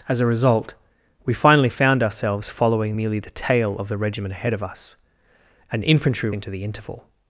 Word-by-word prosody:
As 130 -2 0
a 125 - +3
result, 115 -1 +2 0.5
we 125 - 0
finally 150 -3 +6
found 135 +1 +3
ourselves 105 -2 -2
following 110 -2 0
merely 110 -1 -2
the 105 - -12
tail 115 -6 0
of 100 +1 -7
the 105 - -4
regiment 105 -2 -4
ahead 90 - -3
of - - -4
us, - - -7 0.8
an 110 -2 -2
infantry 145 -8 +2
into 105 -1 -8
the 95 0 -8
interval. 105 +1 -10
110 Hz, 180 wpm, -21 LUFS, 105-125 Hz, 0.8 s, finally